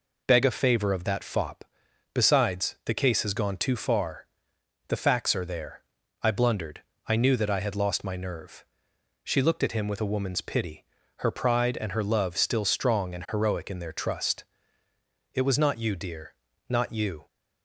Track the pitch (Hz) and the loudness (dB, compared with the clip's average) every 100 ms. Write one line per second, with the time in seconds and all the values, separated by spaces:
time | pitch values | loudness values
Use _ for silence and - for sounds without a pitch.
0 | _ _ - 123 123 - 131 120 101 92 | _ _ 4 6 6 2 2 4 2 0
1 | 90 98 - 107 76 - - _ _ _ | 0 -4 -2 -2 -2 -6 -20 _ _ _
2 | _ - 110 139 113 92 - - - 110 | _ 0 4 4 2 0 -6 -6 -6 0
3 | 131 113 104 98 101 95 - 123 - 113 | 2 2 -2 -2 -2 -2 -2 -2 0 0
4 | 87 80 - _ _ _ _ _ _ 113 | -2 -8 -18 _ _ _ _ _ _ 0
5 | 147 123 - 98 87 87 76 - _ _ | 0 0 -2 -2 -2 -6 -6 -12 _ _
6 | _ _ 110 104 120 104 80 - _ _ | _ _ 0 2 2 2 -4 -10 _ _
7 | - 113 127 123 104 98 101 101 101 - | 0 2 4 4 2 0 0 0 0 0
8 | 98 92 92 82 82 - _ _ _ _ | -4 -4 -4 -8 -12 -20 _ _ _ _
9 | _ _ - 139 135 - 110 113 104 101 | _ _ 0 2 2 2 0 0 -2 -2
10 | 104 104 98 92 - 127 90 78 _ _ | 0 0 -2 -4 -2 -2 -2 -10 _ _
11 | _ _ 120 - 127 120 123 120 104 101 | _ _ -2 0 0 2 0 -2 -4 -2
12 | 104 110 92 - - 113 101 - 127 110 | 0 2 0 -2 0 0 0 0 2 0
13 | 92 90 90 107 107 92 - 92 85 - | -2 -6 -4 0 2 0 -4 -6 -6 -4
14 | - 85 - - - _ _ _ _ _ | -4 -2 -4 -6 -10 _ _ _ _ _
15 | _ _ _ - 131 127 151 113 113 92 | _ _ _ -2 0 2 2 2 -2 -2
16 | 90 80 76 _ _ _ _ 120 120 110 | -6 -8 -12 _ _ _ _ -2 0 -2
17 | 107 80 - _ _ _ | -4 -4 -14 _ _ _